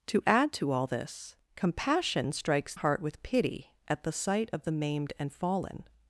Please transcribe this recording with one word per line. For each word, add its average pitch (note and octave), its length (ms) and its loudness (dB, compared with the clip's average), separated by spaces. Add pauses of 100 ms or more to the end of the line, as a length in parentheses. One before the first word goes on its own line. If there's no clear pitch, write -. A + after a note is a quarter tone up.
To G3+ 180 2
add B3+ 280 6
to C#3 180 0
all C3 160 2
this, - 480 -8 (200)
compassion F3+ 760 0
strikes - 440 0
heart - 280 0
with D3+ 220 -4
pity - 520 -2 (120)
at - 160 -2
the D#3+ 80 -2
sight G#3 420 0
of D#3 100 -6
the E3 80 -2
maimed D3 480 -2
and D3 120 -4
fallen. - 560 -4 (220)